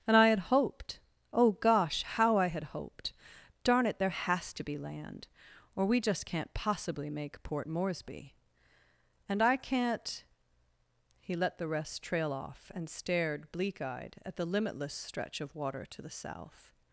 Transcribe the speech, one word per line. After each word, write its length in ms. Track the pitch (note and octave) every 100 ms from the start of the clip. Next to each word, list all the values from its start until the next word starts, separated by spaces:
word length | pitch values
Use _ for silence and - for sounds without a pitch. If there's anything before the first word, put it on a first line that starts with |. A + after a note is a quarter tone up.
| -
"And 100 | A3
I 100 | A3
had 120 | G#3+
hoped 600 | - C4+ B3 - - - _ _ _
oh 180 | - A#3+
gosh, 520 | F#3 A3+ A3 D#3+ -
how 340 | - - A3+ G#3+
I 100 | F3+
had 180 | D#3+
hoped! 480 | D3 D#3 - - - - - - - _
Darn 220 | - B3
it, 140 | A#3 -
there 100 | F#3+
has 440 | - - F3+ -
to 100 | -
be 140 | D#3 D3
land, 500 | D3 D3 D3+ - - _ - - _
or 100 | -
we 160 | G3 B3
just 240 | A3 F#3+
can't 280 | - E3+ -
possibly 560 | - G#3+ G3+ - D3+ D3
make 340 | D3 D3 -
Port 240 | - D3 C#3
Moresby. 680 | E3 F#3+ E3+ - - C#3 _ _ _ _ _ _ _ _ _ -
And 160 | G3+
I 140 | A#3 C4
can't" 640 | - B3+ A#3+ A3+ - - _ _ _ _ _ _ _ _ _ _
He 140 | -
let 240 | F3 F3+ -
the 80 | D#3+
rest 340 | D#3 D3 -
trail 320 | - E3+ D#3
off 380 | C3+ D3+ C3 -
and 160 | F#3 D#3+
stared 640 | - - F3 D#3+ D3 D3+
bleak 300 | E3+ G3 -
eyed 340 | C3+ B2 B2 -
at 100 | -
the 100 | -
limitless 500 | E3+ G3+ G#3+ - C#3+
stretch 460 | - - - - -
of 140 | D3
water 300 | D3+ C#3 C3+
to 160 | - -
the 80 | E3+
south. 640 | - - - - - - _ _